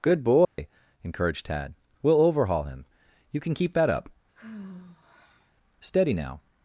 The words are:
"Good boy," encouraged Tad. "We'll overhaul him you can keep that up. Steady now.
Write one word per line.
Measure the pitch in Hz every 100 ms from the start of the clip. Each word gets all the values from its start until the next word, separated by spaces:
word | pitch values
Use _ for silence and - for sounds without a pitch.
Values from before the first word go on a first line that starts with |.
"Good | 156 175
boy," | 117 139 175 - 73 _ _ _
encouraged | 87 - 87 78
Tad. | - 76 69 - _ _
"We'll | 147 156
overhaul | 165 147 101 82
him | 71 65 - _ _ _ _
you | 147
can | 165
keep | 156 175
that | 170 156
up. | 80 - _ _ _ 226 220 190 180 180 175 _ _ _ _ _ _ _ _
Steady | - 185 175
now. | 90 67 69 _ _